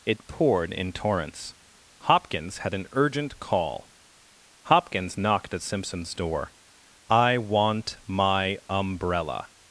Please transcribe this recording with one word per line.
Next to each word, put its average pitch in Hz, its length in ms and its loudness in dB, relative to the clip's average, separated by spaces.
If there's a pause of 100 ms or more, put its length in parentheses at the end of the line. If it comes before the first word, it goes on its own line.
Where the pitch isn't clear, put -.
"It 110 220 -2
poured 98 460 0
in 92 200 -6
torrents, - 600 -4 (500)
Hopkins 95 540 0
had - 140 -2
an 95 200 -6
urgent 143 460 0
call. 80 520 -2 (720)
Hopkins 101 540 2
knocked 101 360 2
at 92 80 -6
Simpson's 92 540 -8
door. 80 380 -4 (580)
'I 120 260 6
want 107 720 0
my 95 500 2 (120)
Umbrella.' 90 840 -2 (180)